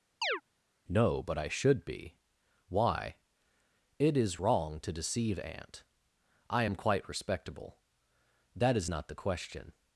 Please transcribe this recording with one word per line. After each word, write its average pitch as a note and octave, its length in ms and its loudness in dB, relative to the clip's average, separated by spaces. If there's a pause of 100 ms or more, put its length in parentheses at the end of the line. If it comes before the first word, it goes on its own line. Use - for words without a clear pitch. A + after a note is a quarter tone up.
(880)
"No F2+ 320 2
but E2 160 -4
I D#2 120 -4
should - 360 2
be." - 300 -12 (540)
"Why?" G2 480 0 (840)
"It D3 180 4
is G#2 220 2
wrong E2+ 440 2
to F#2 120 -6
deceive F#2 460 -2
Aunt." - 440 -12 (640)
"I A#2 180 2
am G2+ 120 2
quite G2+ 320 0
respectable." - 760 -6 (720)
"That A#2+ 220 4
is F#2 140 2
not D#2 200 -4
the D2+ 80 -10
question." - 580 -4 (220)